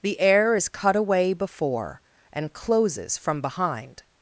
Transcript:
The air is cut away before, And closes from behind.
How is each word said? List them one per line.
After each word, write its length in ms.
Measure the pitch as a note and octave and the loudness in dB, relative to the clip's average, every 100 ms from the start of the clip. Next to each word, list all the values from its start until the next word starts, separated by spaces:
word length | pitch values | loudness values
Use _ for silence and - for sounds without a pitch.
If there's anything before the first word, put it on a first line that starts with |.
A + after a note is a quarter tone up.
The 180 | G3+ - | -4 2
air 360 | F#3+ G3 A3 | 4 6 4
is 140 | A3 - | 0 -2
cut 280 | - G3+ G3+ | 0 2 2
away 380 | G#3 F#3 F#3 | 2 2 2
before, 680 | F3+ F#3+ - D3 A#2+ E2+ B2 _ _ _ | 0 -6 -4 -2 -2 -6 -10 _ _ _
And 220 | D3+ D3+ | -8 -8
closes 640 | - - A3+ A3 G#2+ F2 - | -8 0 2 2 -2 -8 -6
from 240 | - D3+ | -4 -4
behind. 640 | C3+ F3+ F3+ A#2+ C3 - _ _ | -4 -4 -4 -4 -12 -20 _ _